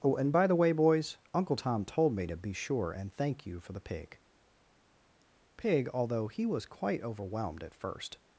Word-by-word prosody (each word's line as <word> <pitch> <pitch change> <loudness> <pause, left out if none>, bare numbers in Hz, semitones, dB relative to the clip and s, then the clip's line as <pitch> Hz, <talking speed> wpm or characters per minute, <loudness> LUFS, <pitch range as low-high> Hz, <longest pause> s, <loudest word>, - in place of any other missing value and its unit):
"Oh, 135 -1 +5
and 135 +1 +2
by 180 +3 +7
the 180 - +5
way, 170 -1 +6
boys, 155 -1 +4
Uncle 175 -4 +1
Tom 120 -6 -1
told 160 +3 +3
me 95 -3 -2
to 85 0 -6
be 95 +5 -7
sure 110 - -2
and 95 +2 -8
thank 140 0 -3
you 90 -3 -9
for 85 - -14
the - - -9
pig - - -10 1.4
pig 130 - +2
although 120 -3 0
he 225 - -3
was 220 - -1
quite 100 +3 -3
overwhelmed 105 -6 -6
at 80 - -12
first. - - -8
120 Hz, 195 wpm, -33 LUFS, 100-155 Hz, 1.4 s, by